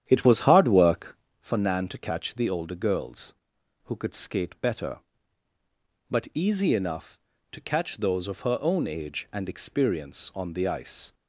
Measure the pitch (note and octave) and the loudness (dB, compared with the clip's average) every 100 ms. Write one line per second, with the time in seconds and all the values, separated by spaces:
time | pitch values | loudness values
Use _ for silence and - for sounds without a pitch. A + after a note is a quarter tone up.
0 | _ B2+ B2+ A2+ - F3 D3+ F#2+ F2 E2+ | _ 6 8 6 8 6 8 8 6 4
1 | - - _ _ - A2 G2+ F#2 F#2 - | -8 -20 _ _ -4 -2 0 -2 -4 -8
2 | - E2+ - - A2 F2+ E2 F2+ G#2+ F2+ | -6 -6 -6 -4 -2 -2 -6 -4 -2 -2
3 | B1 A#1+ - _ _ _ _ _ - A#2 | -4 -10 -12 _ _ _ _ _ -10 -6
4 | G#2 - - G#2 F2+ - B2 A2 D2 A#1+ | -6 -6 -4 -4 -4 -4 -4 -4 -8 -8
5 | _ _ _ _ _ _ _ _ _ _ | _ _ _ _ _ _ _ _ _ _
6 | _ B2 - - F#3+ G3 F#3+ A2 F#2 D#2+ | _ -4 -4 -2 -2 0 2 2 0 -6
7 | - - _ _ _ - - D3+ F3 - | -10 -20 _ _ _ -16 -4 -4 -4 -4
8 | G#2 F#2 F#2 F#2+ B2 B2 D#3 F#3 G#2+ D#2+ | -2 -2 -4 -6 -4 -2 0 -2 -2 -4
9 | D2+ - - G#2 F2+ - - - C3 E2 | -8 -10 -10 -8 -8 -8 -6 0 0 0
10 | C#2+ - - G2 F2+ E2 F#2 D2+ B1 - | -6 -12 -10 -8 -6 -2 -2 -2 -8 -10
11 | - _ | -12 _